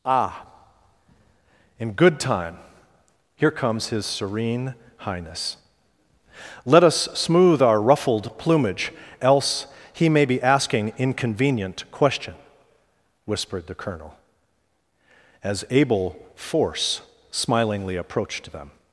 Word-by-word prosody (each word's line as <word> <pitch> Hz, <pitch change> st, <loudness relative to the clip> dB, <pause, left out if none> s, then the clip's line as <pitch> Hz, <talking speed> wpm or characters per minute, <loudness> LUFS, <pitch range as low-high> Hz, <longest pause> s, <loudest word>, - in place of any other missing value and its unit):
Ah! 130 Hz, 0 st, 0 dB, 1.4 s
in 115 Hz, 0 st, -5 dB
good 170 Hz, -, +5 dB
time. 90 Hz, -12 st, -3 dB, 0.8 s
Here 155 Hz, +1 st, +3 dB
comes 110 Hz, -5 st, -3 dB
his 110 Hz, -5 st, -4 dB
serene 115 Hz, +6 st, -4 dB, 0.2 s
highness. 90 Hz, -6 st, -7 dB, 1.1 s
Let 165 Hz, +7 st, +8 dB
us 170 Hz, 0 st, +4 dB
smooth 175 Hz, -2 st, +5 dB
our 110 Hz, -5 st, +5 dB
ruffled 115 Hz, -3 st, +2 dB
plumage, 145 Hz, -, 0 dB, 0.3 s
else 140 Hz, +1 st, +3 dB, 0.3 s
he 165 Hz, -, +1 dB
may 150 Hz, -2 st, +5 dB
be 130 Hz, -1 st, -1 dB
asking 130 Hz, -5 st, +2 dB
inconvenient 125 Hz, -, -2 dB
question," -, -, 0 dB, 0.9 s
whispered -, -, -5 dB
the -, -, -12 dB
colonel, -, -, -12 dB, 1.3 s
as 100 Hz, 0 st, -4 dB
Abel 110 Hz, -, +2 dB, 0.2 s
Force -, -, -1 dB, 0.3 s
smilingly 105 Hz, -5 st, -1 dB
approached 85 Hz, -, -6 dB
them. 70 Hz, 0 st, -16 dB
125 Hz, 100 wpm, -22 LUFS, 105-140 Hz, 1.4 s, Let